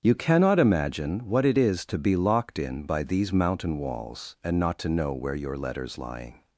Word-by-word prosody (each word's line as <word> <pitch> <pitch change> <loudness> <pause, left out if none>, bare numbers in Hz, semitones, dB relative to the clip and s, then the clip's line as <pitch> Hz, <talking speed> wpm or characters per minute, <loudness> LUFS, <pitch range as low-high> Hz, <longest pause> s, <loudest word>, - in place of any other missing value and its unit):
You 120 +2 +6
cannot 180 +4 +5
imagine 85 - +2
what 130 +5 +2
it 135 -1 +4
is 105 -9 +2
to - - -4
be 95 +6 +1
locked 105 +5 +1
in 70 -1 -5
by 75 0 -2
these 95 +3 -1
mountain 90 -3 0
walls, 70 -4 -8
and 85 +1 -1
not 85 0 -1
to 85 - -5
know 80 -4 -1
where 70 +1 -5
your 70 -1 -6
letters 65 -2 -7
lying. - - -11
85 Hz, 200 wpm, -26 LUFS, 70-105 Hz, -, You